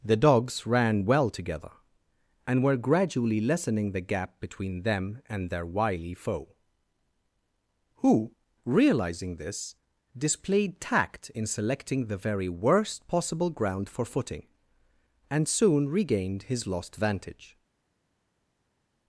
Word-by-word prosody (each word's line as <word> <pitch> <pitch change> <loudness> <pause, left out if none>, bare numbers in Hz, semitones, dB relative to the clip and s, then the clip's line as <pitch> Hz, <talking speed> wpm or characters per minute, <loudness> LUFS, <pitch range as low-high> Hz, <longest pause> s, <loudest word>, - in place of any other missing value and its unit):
The 110 0 +4
dogs 125 -2 +5
ran 110 -4 +3
well 130 +2 +5
together, 95 -4 -7 0.8
and 125 +1 +3
were 140 0 +4
gradually 130 - +2
lessening 115 -7 0
the 95 -2 -5
gap 95 -2 -4
between 95 -4 -8
them 105 +3 -2
and 95 -5 -5
their 85 -1 -5
wily 90 -2 -2
foe, - - -6 1.4
who, 110 +2 +4 0.3
realizing 95 - +3
this, 75 -2 -8 0.4
displayed 180 +7 +1
tact - - -1
in 110 -1 -5
selecting 130 +4 -2
the 105 -2 -5
very 100 -1 -3
worst 185 - +1
possible 175 0 0
ground 100 - -3
for - - -4
footing, - - -6 0.8
and 150 +2 +1
soon 150 -7 +4
regained 105 - -1
his 120 +2 -3
lost 90 -3 -6
vantage. 105 -3 -4
110 Hz, 115 wpm, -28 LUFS, 95-145 Hz, 1.4 s, dogs